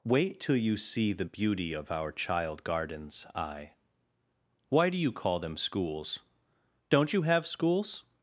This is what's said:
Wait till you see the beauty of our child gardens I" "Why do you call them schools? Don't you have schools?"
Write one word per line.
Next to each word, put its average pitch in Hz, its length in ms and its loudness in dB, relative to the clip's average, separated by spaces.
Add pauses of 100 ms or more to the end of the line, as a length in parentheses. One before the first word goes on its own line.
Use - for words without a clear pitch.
Wait 143 360 2
till - 160 2
you 110 220 4
see 107 360 0
the 92 120 -2
beauty 92 500 0
of 76 180 -6
our 80 220 -2
child 82 500 -2
gardens 80 720 -4
I" 76 380 -6 (960)
"Why 170 220 4
do 185 60 -4
you 160 140 2
call 87 300 0
them 80 160 -6
schools? 78 640 -4 (680)
Don't 147 240 4
you 196 100 2
have 165 240 2
schools?" 180 580 -2 (180)